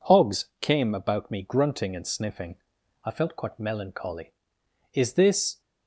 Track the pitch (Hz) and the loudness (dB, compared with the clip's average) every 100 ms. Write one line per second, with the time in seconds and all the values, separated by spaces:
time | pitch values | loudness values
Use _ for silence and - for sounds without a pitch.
0 | - 190 117 98 - _ - 147 117 98 | 8 6 6 0 -8 _ 0 0 0 -2
1 | 101 104 - 104 95 127 147 - 98 90 | -2 -4 -4 -10 -2 0 0 -2 -6 -6
2 | - - 107 - 87 87 _ _ _ _ | -8 -6 -6 -6 -12 -12 _ _ _ _
3 | - - 165 - 113 - 107 110 95 - | -10 -4 -6 -4 -10 -6 -4 -4 -6 -8
4 | 95 85 80 _ _ _ _ _ _ 139 | -8 -8 -12 _ _ _ _ _ _ -2
5 | 120 - 196 190 - - _ _ | 0 4 4 4 -4 -8 _ _